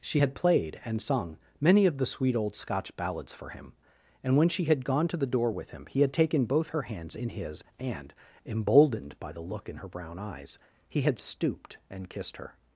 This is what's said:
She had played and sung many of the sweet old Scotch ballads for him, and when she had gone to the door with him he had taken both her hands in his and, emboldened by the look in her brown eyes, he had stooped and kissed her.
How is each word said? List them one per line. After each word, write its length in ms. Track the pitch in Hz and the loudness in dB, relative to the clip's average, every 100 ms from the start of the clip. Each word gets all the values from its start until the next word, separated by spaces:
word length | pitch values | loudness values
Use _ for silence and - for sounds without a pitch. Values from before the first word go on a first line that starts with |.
She 200 | - 147 | 0 2
had 160 | 131 | 2
played 460 | - 175 165 80 - | 2 2 2 0 -8
and 180 | 117 110 | -4 -2
sung 340 | - 135 85 78 _ _ | 2 0 -2 -10 _ _
many 240 | 147 202 | 6 6
of 120 | 196 139 | 6 2
the 100 | 127 | -2
sweet 280 | - 131 | 2 2
old 200 | 117 104 | 2 -2
Scotch 400 | - - 98 - | -4 -4 -4 -4
ballads 380 | - 90 82 - | -6 -4 -4 -8
for 160 | - 71 | -10 -12
him, 240 | - 71 _ _ _ _ _ | -12 -16 _ _ _ _ _
and 140 | 131 135 | 2 4
when 120 | 170 | 4
she 160 | - | 2
had 200 | 156 143 | 0 0
gone 220 | 131 135 165 | 2 0 0
to 80 | 165 | -2
the 100 | 131 | 0
door 240 | 123 117 | 0 0
with 220 | 92 80 | -2 -8
him 160 | 76 71 | -12 -4
he 120 | 135 | 2
had 120 | 139 | 2
taken 320 | 151 160 151 | 4 2 2
both 240 | 113 143 160 | 2 0 0
her 140 | 160 | -6
hands 320 | 120 98 82 | -6 -8 -8
in 140 | - 120 | -6 -6
his 340 | 92 80 80 - - | -4 -4 -4 -8 -8
and, 340 | 131 85 69 - - - | -6 -6 -10 -20 -20 -18
emboldened 760 | - 110 104 127 151 110 71 - | -6 -2 6 8 8 2 -6 -10
by 120 | 80 | -10
the 100 | 82 | -8
look 260 | 85 104 - | -8 -8 -8
in 100 | 76 | -10
her 120 | 95 | -10
brown 300 | 90 82 85 | -10 -10 -8
eyes, 400 | 104 71 71 - _ _ _ | -8 -8 -8 -8 _ _ _
he 140 | 151 | 0
had 180 | 135 123 | 2 2
stooped 580 | - - 156 - - - _ | -2 -2 -2 -2 -12 -20 _
and 200 | 95 92 | -12 -10
kissed 280 | 104 - - | -8 -8 -10
her. 200 | 69 _ _ | -14 _ _